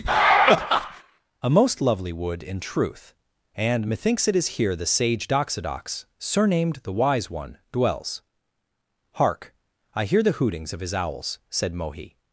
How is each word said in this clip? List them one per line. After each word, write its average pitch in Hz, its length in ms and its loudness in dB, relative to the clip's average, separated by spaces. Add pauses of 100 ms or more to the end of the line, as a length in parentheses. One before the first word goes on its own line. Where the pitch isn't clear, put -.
"A - 1400 2
most 208 320 4
lovely 95 300 0
wood, 87 300 -4
in 95 180 -6
truth. - 540 -4 (400)
And 113 320 0
methinks 110 420 0
it 202 80 0
is 175 120 2 (100)
here 98 180 2
the 85 100 -6
sage 117 440 0
Doxodox, 90 760 -4 (140)
surnamed 170 640 2
the 95 100 -6
Wise 123 360 0
One, 71 280 -8 (160)
dwells." 117 480 -2 (920)
"Hark, - 400 0 (420)
I 107 100 -2
hear 196 180 2
the 214 100 2
hootings 87 400 -2
of 87 60 -10
his 90 140 -6
owls," 82 460 -6 (100)
said 92 240 -4
Mohi. 82 420 -8 (180)